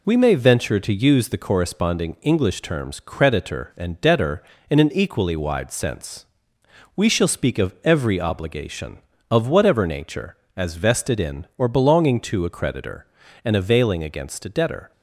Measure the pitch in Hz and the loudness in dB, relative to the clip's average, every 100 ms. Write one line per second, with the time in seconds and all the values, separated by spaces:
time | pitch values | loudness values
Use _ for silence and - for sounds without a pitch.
0 | - 247 247 165 123 120 - 104 104 98 | 2 4 4 6 6 4 4 -2 0 0
1 | 135 139 110 101 - 95 87 - 87 85 | 4 4 2 -6 0 0 0 -2 -2 -2
2 | 82 80 147 160 113 - - 80 67 - | -4 -4 0 2 0 -2 -8 -8 -8 -14
3 | - - 139 113 - 65 64 - 87 82 | -16 0 2 2 -4 -10 -10 -10 -10 -2
4 | 151 170 76 73 _ _ _ 147 151 190 | 0 2 0 -4 _ _ _ 4 4 2
5 | 196 - 92 80 76 69 67 - 76 60 | -2 -2 -2 -2 -4 -6 -8 -8 -8 -8
6 | - - _ _ _ _ _ - _ - | -14 -18 _ _ _ _ _ -20 _ 0
7 | 220 - 143 - 135 113 95 - 160 165 | 0 2 0 2 -2 0 -2 0 2 2
8 | 120 92 82 80 80 76 - - 60 - | 2 0 -2 -6 -8 -10 -12 -12 -14 -16
9 | _ _ _ 117 117 180 208 120 87 73 | _ _ _ 0 4 4 4 2 0 -4
10 | - - 87 - _ - 90 82 104 120 | -8 -12 -12 -18 _ -6 -6 0 0 0
11 | - 113 78 69 - - 123 131 131 165 | -2 -2 -4 -6 -14 -4 -2 2 4 4
12 | 156 120 - 101 87 - 71 65 62 - | 4 0 -2 -4 -4 -4 -6 -6 -12 -14
13 | _ _ - - 117 104 92 117 120 85 | _ _ -20 -10 -2 0 2 2 2 0
14 | 78 73 67 - 98 156 165 - - _ | -4 -8 -12 -12 -8 -4 -4 -6 -14 _